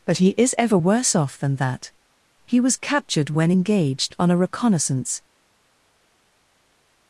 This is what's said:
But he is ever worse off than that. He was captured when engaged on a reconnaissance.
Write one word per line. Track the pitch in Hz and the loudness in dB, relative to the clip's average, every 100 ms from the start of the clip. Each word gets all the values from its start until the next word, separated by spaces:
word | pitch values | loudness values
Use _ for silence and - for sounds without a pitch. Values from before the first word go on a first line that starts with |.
But | - 175 | -2 2
he | 185 | 2
is | 202 247 - | 4 0 0
ever | 233 196 | 0 2
worse | 170 226 254 | 2 0 0
off | 185 139 - | 0 -2 -4
than | 143 135 | -4 -2
that. | 131 127 - _ _ _ _ _ - | -4 -6 -14 _ _ _ _ _ -2
He | 247 | 0
was | 254 - | 0 -2
captured | - 285 - - 147 | -2 -4 -2 -2 -2
when | 156 165 | 0 2
engaged | 185 180 208 143 139 - - | 2 2 0 0 -2 -6 -2
on | 175 | 0
a | 175 | 2
reconnaissance. | 180 - 240 170 - 131 123 - _ _ _ _ _ _ _ _ _ _ _ _ _ _ _ _ _ _ | 0 0 0 0 0 -4 -4 -10 _ _ _ _ _ _ _ _ _ _ _ _ _ _ _ _ _ _